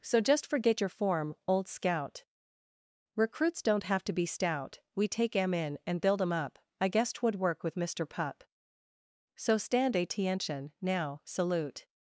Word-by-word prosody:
So 235 - +4
just 285 +7 +4
forget 230 -6 +3
your 195 - +2
form, 175 -6 -1
old 190 0 +2
scout; 185 - -2 0.9
Recruits 305 +10 +1
don't 210 -2 +3
have 190 -1 +1
to - - -1
be 175 - +1
stout; 165 -5 -2 0.2
We 205 +2 +3
take 230 +2 0
'em 185 -1 +3
in 155 -4 -1
and 175 0 -1
build 195 +2 +3
'em 175 -2 +1
up, 160 -5 -2 0.2
I 190 - +4
guess 220 +4 +2
'twould 230 -4 0
work 185 -4 0
with 165 +1 -3
Mister 175 -2 -2
Pup, - - -5 0.9
So 220 -2 +3
stand 245 +2 +2
ATTENTION, 175 -6 -1
now, 175 -7 -1
Salute! 175 -6 -2
190 Hz, 165 wpm, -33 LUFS, 170-220 Hz, 0.9 s, So